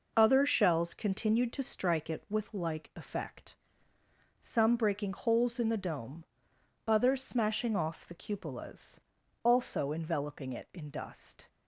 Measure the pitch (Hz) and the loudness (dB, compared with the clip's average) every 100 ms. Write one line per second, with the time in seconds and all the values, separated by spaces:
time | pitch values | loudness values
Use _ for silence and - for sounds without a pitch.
0 | _ - 220 262 277 - 190 165 170 - | _ 4 6 6 4 4 4 4 0 -2
1 | 202 190 214 226 247 - 254 - 185 160 | -2 0 2 2 0 -2 -8 -2 0 0
2 | - 156 _ 214 208 202 165 156 - - | -2 -6 _ -4 -2 -4 -2 -4 -8 -16
3 | - 156 - - - - _ _ _ _ | -6 -6 -6 -12 -18 -20 _ _ _ _
4 | _ _ _ _ - 233 220 233 208 202 | _ _ _ _ -4 2 4 4 2 0
5 | 196 190 - 226 240 - 226 220 185 147 | -4 -2 2 4 2 0 0 0 -2 -4
6 | 117 160 - _ _ _ _ _ - 220 | -6 -10 -14 _ _ _ _ _ 2 4
7 | 254 269 - 240 214 214 233 208 160 - | 4 2 0 0 0 0 0 0 0 -4
8 | - 170 - 202 151 123 - - - - | -16 -14 -6 -6 -4 -6 -8 -12 -16 -16
9 | _ _ _ _ 233 247 - 175 139 160 | _ _ _ _ 4 4 2 -2 -2 -2
10 | 160 156 147 - 131 117 - - 151 135 | -2 -2 -2 -6 -6 -6 -8 -10 -8 -6
11 | 113 - - - - _ | -8 -10 -14 -14 -18 _